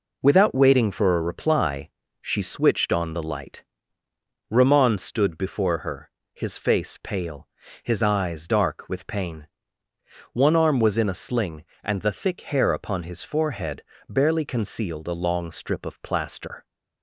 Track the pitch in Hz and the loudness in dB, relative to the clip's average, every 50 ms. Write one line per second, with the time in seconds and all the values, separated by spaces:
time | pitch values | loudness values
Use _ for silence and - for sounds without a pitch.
0 | _ _ _ _ - 139 147 185 202 - - 131 135 135 135 127 117 101 - - | _ _ _ _ 2 6 6 6 4 4 4 6 6 6 8 6 4 2 0 2
1 | 104 95 90 85 82 85 85 - - 156 156 143 95 73 69 69 76 - _ _ | 2 4 4 2 0 -2 -4 -2 0 0 2 2 2 0 -2 -6 -10 -12 _ _
2 | _ _ _ _ _ - - 104 95 - - - 143 147 - - - - 90 87 | _ _ _ _ _ -4 -4 -2 -2 -4 -2 2 2 2 4 2 -2 0 0 -2
3 | 85 82 80 82 78 80 76 71 71 - - - _ _ _ _ _ _ _ _ | -2 -2 -4 -6 -4 -4 -6 -6 -8 -14 -18 -20 _ _ _ _ _ _ _ _
4 | _ _ _ _ _ _ _ _ _ _ 107 120 127 135 143 147 135 120 110 95 | _ _ _ _ _ _ _ _ _ _ 2 4 4 6 6 4 4 4 2 0
5 | - - _ 113 104 92 80 - 98 92 - - 98 90 85 80 - 80 71 69 | -4 -6 _ 0 0 0 0 -4 -8 -6 -2 -2 0 0 0 0 -2 -6 -8 -8
6 | - _ _ _ _ _ _ - - 101 - - - 123 113 95 85 - - - | -12 _ _ _ _ _ _ -8 -6 -6 -6 -4 0 0 0 0 0 -4 -10 -10
7 | - - 107 95 87 82 76 71 - _ _ _ _ - - - _ - 117 98 | -8 -6 -6 -6 -4 -6 -8 -12 -16 _ _ _ _ -20 -20 -12 _ -2 0 2
8 | 110 104 104 101 95 87 85 78 80 - 110 107 98 80 - - - - 92 90 | 2 2 2 2 0 -2 -4 -6 -2 0 2 2 2 0 -2 -6 -8 -8 -8 -8
9 | - - - 104 92 85 80 78 73 _ _ _ _ _ _ _ _ _ _ _ | -8 -8 -6 -4 -4 -4 -8 -12 -16 _ _ _ _ _ _ _ _ _ _ _
10 | _ _ - - - _ _ 120 131 151 165 165 160 160 143 127 113 110 98 113 | _ _ -20 -20 -20 _ _ 2 4 4 4 4 2 2 2 4 2 2 2 2
11 | 110 101 90 - - - 127 120 107 87 80 78 - _ _ _ - - 104 95 | 0 0 -2 -4 -4 -2 -2 -2 -2 -2 -6 -10 -16 _ _ _ -6 -4 -4 -2
12 | - 107 101 - - 190 180 - - - 143 139 117 90 78 76 - - 101 90 | -2 -2 -4 0 -4 -4 -4 -4 -10 -4 0 0 2 2 0 -2 -4 -4 -6 -4
13 | 85 85 87 - - - - 156 160 151 117 - 92 78 71 - _ _ - - | -4 -6 -8 -8 -8 -4 -2 -2 -2 -2 -4 -6 -6 -6 -6 -8 _ _ -20 -20
14 | _ - 104 127 139 156 165 160 151 - - 117 104 - - - 110 87 82 78 | _ -4 0 0 2 2 0 -2 -4 -2 -2 -2 -2 -2 -2 -4 -4 -4 -4 -6
15 | 80 87 87 85 87 87 87 87 87 82 - - - - 98 87 - 82 - _ | -6 -6 -4 -2 0 0 0 0 -2 -6 -8 -10 -4 -4 -4 -4 -4 -10 -10 _
16 | - - 92 85 78 - - - - - - - _ _ _ _ _ _ _ _ | -8 -4 -4 -4 -2 -4 -8 -10 -10 -12 -14 -14 _ _ _ _ _ _ _ _